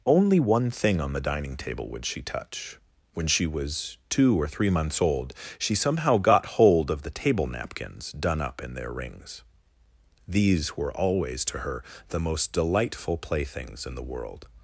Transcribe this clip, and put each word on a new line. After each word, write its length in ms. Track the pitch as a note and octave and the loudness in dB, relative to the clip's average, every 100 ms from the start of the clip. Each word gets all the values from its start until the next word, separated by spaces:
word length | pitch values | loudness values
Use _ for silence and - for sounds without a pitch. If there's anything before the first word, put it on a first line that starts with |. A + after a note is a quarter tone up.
Only 340 | - E3 G3+ F#3+ | 6 6 8 6
one 320 | A2 A2+ B2 | 6 4 2
thing 280 | - G#2+ F2+ | 0 2 2
on 140 | C#2 | 0
the 80 | C#2 | -2
dining 360 | C#2 D2 C#2+ B1+ | -2 -4 -6 -8
table 320 | C2 A#1+ A1 | -8 -8 -8
would 160 | A#1 | -8
she 160 | A#1+ - | -8 -8
touch. 580 | B1+ - - - - - _ _ _ | -8 -8 -8 -14 -14 -16 _ _ _
When 140 | - D#2+ | -4 0
she 180 | - | 0
was 520 | E2 D2+ C#2+ D2+ - - _ | 0 -2 -4 -6 -10 -14 _
two 300 | - C3 F#2+ | 4 4 4
or 80 | D2+ | 0
three 240 | - G2+ | 0 2
months 320 | E2+ D#2 - | 2 0 2
old, 320 | E2+ C2+ C2 - - - | 2 2 -4 -12 -16 -8
she 160 | - | -2
somehow 440 | G#2+ C#3+ C3+ D3+ A2+ | 0 0 0 2 4
got 280 | G2+ G2+ - | 6 4 4
hold 440 | - A2 E2+ D2+ | 6 8 8 2
of 120 | D#2 | -4
the 80 | - | -6
table 380 | - C#3+ A2 C2 | -4 0 0 -2
napkins 640 | A#1+ A#1+ - G1+ G1+ - | -4 -10 -10 -12 -12 -14
done 280 | D2 F2 D#2 | -4 -2 -2
up 220 | C2+ - | -4 -8
in 140 | B1 B1 | -10 -10
their 160 | A#1+ | -8
rings. 520 | B1 B1 G1+ - - - _ _ _ _ _ _ _ - | -8 -10 -12 -18 -18 -20 _ _ _ _ _ _ _ -2
These 480 | F#2+ G2+ F2 D2+ - | 2 4 4 0 -4
were 140 | C#2+ | -6
always 520 | - F#2+ F#2+ C#2 B1+ - | 0 0 0 -2 -4 -6
to 140 | - | -4
her 240 | - B1 - - - | -6 -8 -12 -20 -8
the 100 | E2 | -4
most 320 | E2 D#2 - | -2 -2 -2
delightful 680 | - E2 F#2+ A#2 - - E2 | 0 2 2 0 -4 -4 -6
playthings 680 | - D#2+ C#2 C#2 A#1+ G#1 C2 | -2 -4 -4 -8 -12 -12 -10
in 100 | B1 | -10
the 60 | |
world. 460 | B1 B1 G#1+ G1+ - - | -8 -8 -10 -12 -20 -20